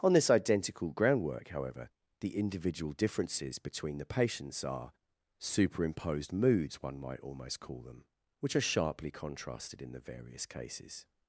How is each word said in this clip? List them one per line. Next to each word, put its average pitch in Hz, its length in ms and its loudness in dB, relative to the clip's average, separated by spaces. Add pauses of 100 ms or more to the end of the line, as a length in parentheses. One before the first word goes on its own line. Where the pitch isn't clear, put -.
On 190 100 8
this 156 180 8
identical 101 580 4
groundwork, 90 600 2
however, 64 420 -6 (300)
the 101 140 -2
individual 90 560 0
differences 82 680 -2
between 73 400 -6
the 71 80 -8
patients 113 580 0
are 65 300 -6 (440)
superimposed 82 920 0
moods 98 500 2
one 69 160 -6
might 65 220 -8
almost 65 400 -10
call 64 220 -10
them, 60 240 -18 (340)
which 143 160 -2
are 139 160 2
sharply 78 380 0
contrasted 67 720 -10
in 64 100 -10
the 62 80 -10
various 60 460 -12
cases. - 600 -12 (220)